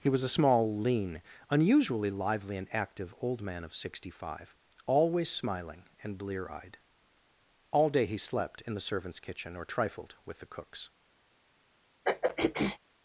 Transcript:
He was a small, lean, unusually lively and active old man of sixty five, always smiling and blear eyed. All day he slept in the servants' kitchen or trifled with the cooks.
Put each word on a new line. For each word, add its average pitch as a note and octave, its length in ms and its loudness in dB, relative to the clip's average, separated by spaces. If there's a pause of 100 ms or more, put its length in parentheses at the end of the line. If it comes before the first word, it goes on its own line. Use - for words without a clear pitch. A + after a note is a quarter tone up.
He C#3 80 2
was C3 140 2
a B2+ 60 0
small, A#2 500 4
lean, G#2 420 0 (300)
unusually D#3 580 4
lively G2 480 -2
and F#2+ 160 -6
active G2+ 480 -4
old B2 180 -2
man F2+ 240 -6
of E2 120 -12
sixty - 340 -6
five, E2 460 -10 (320)
always E3 420 2
smiling F2+ 540 -4 (180)
and G#2 160 -6
blear F#2+ 340 -6
eyed. D#2 280 -14 (920)
All D3+ 200 4
day C3+ 180 4
he G#2 100 -4
slept - 440 -4
in A2+ 120 -8
the G2+ 80 -4
servants' F2+ 380 -4
kitchen F2 360 -10
or F2 80 -8
trifled F#2+ 520 -2 (100)
with E2+ 140 -12
the - 80 -14
cooks. - 420 -12 (2250)